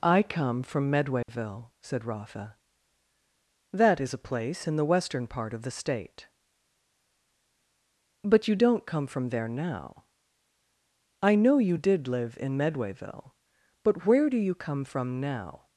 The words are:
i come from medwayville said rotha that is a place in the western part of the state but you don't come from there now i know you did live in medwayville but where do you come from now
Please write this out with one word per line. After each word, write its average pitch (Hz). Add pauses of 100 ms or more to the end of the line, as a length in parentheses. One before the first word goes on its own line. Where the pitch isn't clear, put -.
i 180
come 127
from 139
medwayville 120
said 117
rotha 107 (1120)
that 196
is 131
a 127
place 123
in 156
the 151
western 147
part 113
of 113
the 127
state - (2000)
but 214
you 214
don't 233
come 147
from 127
there 113
now 120 (1160)
i 208
know 254
you 185
did 165
live 123
in 135
medwayville 139 (500)
but 190
where 269
do 254
you 190
come 139
from 127
now 131 (140)